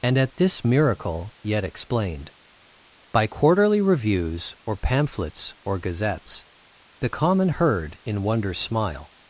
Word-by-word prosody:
And 125 +2 +3
at 130 0 +1
this 185 -6 +3
miracle, 115 - +1
yet 105 -1 -1
explained 90 - -4 0.8
By 110 -2 +4
quarterly 205 - +4
reviews, 100 - 0
or 110 - -3
pamphlets, 130 - -2
or 95 -1 -3
Gazettes, 90 +2 -3 0.6
the - - 0
common 185 +3 +2
herd 110 - 0
in 105 -2 -3
wonder 105 -2 -1
smile. 100 - -2
110 Hz, 125 wpm, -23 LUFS, 95-145 Hz, 0.8 s, By